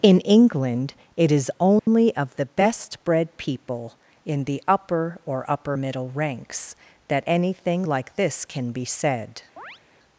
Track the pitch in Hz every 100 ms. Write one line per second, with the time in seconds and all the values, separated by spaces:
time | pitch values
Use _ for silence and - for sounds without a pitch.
0 | 208 185 - 214 240 143 131 120 139 -
1 | _ - 165 147 127 - 180 208 220 226
2 | 226 - 139 - 135 - 202 233 - -
3 | - 165 165 - - 127 - 120 139 _
4 | _ _ - 147 135 139 - 196 - 170
5 | 165 170 - 131 - 143 151 139 135 131
6 | 127 135 151 120 - - - - - _
7 | - 139 - 170 180 185 180 175 185 135
8 | 120 - 185 - - 143 123 123 123 -
9 | 151 123 110 - _ - - - _ _
10 | _